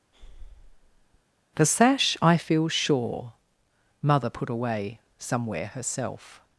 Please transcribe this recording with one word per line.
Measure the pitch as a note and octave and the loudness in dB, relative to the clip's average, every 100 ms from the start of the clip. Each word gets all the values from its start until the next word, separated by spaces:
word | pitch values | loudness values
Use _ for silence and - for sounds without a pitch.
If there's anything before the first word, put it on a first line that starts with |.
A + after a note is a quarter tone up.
| _ _ - - - - - - _ _ _ _ _ _ _ - | _ _ -20 -16 -18 -18 -20 -20 _ _ _ _ _ _ _ 2
The | D3+ | 2
sash | - A#3+ C4+ - - | 6 4 4 0 2
I | E3 E3+ | 4 4
feel | - D#3+ D#3+ | 2 0 2
sure | - - C#3 A2+ - A#2+ _ _ _ _ _ _ _ | -2 0 0 0 -6 -10 _ _ _ _ _ _ _
mother | C#3+ D3 A#2+ | 2 2 0
put | - B2+ | -6 -6
away | A#2 A#2+ A2 G2+ A2 _ _ | -4 -4 -4 -6 -10 _ _
somewhere | - B2 A#2 E2 G2+ | -6 -4 -4 -6 -8
herself. | C3 A2+ - A2+ G2+ - - _ | -8 -8 -6 -6 -8 -18 -20 _